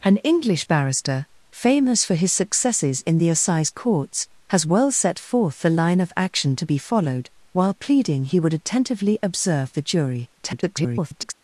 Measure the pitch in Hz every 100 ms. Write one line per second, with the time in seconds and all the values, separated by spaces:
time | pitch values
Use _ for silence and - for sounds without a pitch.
0 | 196 196 294 339 254 165 - 160 135 131
1 | - 131 147 - _ - 240 277 262 233
2 | - 170 185 - 220 - 254 233 143 135
3 | - 165 165 160 - 165 156 - 247 175
4 | 139 - - - - 190 156 190 277 -
5 | 185 - - 247 185 - 170 165 165 180
6 | 175 - 185 - 143 131 165 147 - 226
7 | 156 127 - - - 185 190 196 - 277
8 | 233 139 135 180 160 160 - 247 247 233
9 | 202 214 196 - 190 147 131 - 147 180
10 | 135 123 123 _ - 123 180 - 147 120
11 | 151 - - -